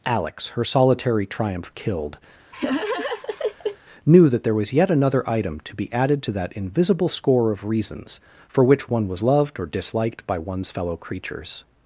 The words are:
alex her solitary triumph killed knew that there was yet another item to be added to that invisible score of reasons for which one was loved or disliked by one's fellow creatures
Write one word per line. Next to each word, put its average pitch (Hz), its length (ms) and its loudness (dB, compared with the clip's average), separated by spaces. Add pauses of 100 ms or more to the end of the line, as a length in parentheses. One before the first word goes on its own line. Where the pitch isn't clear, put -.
alex 101 440 -2
her 120 140 -4
solitary 123 640 2
triumph 95 480 -4
killed 76 420 -6 (1900)
knew 165 240 10
that 120 140 0
there 110 100 0
was 107 180 -2
yet 175 180 2
another 139 380 2
item 98 320 -2
to - 160 -14
be 98 160 -6
added 135 300 0
to 117 100 -4
that 90 220 -4
invisible 165 560 0
score 120 420 2
of 104 140 -6
reasons 107 560 -6 (260)
for 135 160 4
which 135 260 4
one 113 180 0
was 92 140 -6
loved 143 380 2
or 90 60 -4
disliked 110 600 -4
by 95 120 -2
one's 92 340 -6
fellow 87 240 -4
creatures - 680 -12 (200)